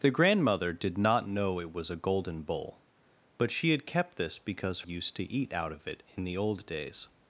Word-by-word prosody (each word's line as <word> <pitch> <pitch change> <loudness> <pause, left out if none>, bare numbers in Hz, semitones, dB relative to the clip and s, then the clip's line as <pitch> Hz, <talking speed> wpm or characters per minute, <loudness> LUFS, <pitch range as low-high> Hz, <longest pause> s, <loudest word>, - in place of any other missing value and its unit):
The 140 - +8
grandmother 150 - +5
did 90 +2 -3
not 110 +1 +4
know 100 -2 0
it 85 -2 -8
was 85 -1 -4
a 85 -2 -7
golden 95 -4 -1
bowl, 75 - -6 0.6
but 120 0 +2
she 165 +7 +3
had 150 -2 +4
kept 175 +1 0
this - - -3
because 95 -3 -3
used 85 0 -3
to 95 -2 -4
eat 130 +1 -2
out 80 -1 -2
of 75 - -18
it - - -7
in 95 - -4
the 90 +1 -4
old 105 -2 -1
days. - - -6
95 Hz, 215 wpm, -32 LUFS, 85-120 Hz, 0.6 s, The